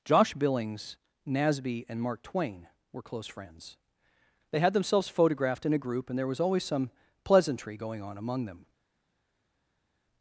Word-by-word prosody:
Josh 220 - +6
Billings, 120 -8 -2 0.3
Nasby, 135 -4 0
and 115 0 -6
Mark 120 -2 -4
Twain 105 - -4 0.2
were - - -11
close 110 -4 -9
friends. 80 -5 -15 0.7
They 155 - +1
had 180 +4 +5
themselves 200 -2 +3
photographed 145 -6 +2
in 150 - +3
a - - +4
group, 125 -2 -5
and 125 - -3
there 130 0 -1
was 130 -1 -4
always 185 +2 +2
some 135 -6 -2 0.3
pleasantry 145 - +4
going 110 0 -8
on 100 0 -11
among 125 +4 -4
them. 90 -4 -14
130 Hz, 155 wpm, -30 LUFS, 110-155 Hz, 0.7 s, Josh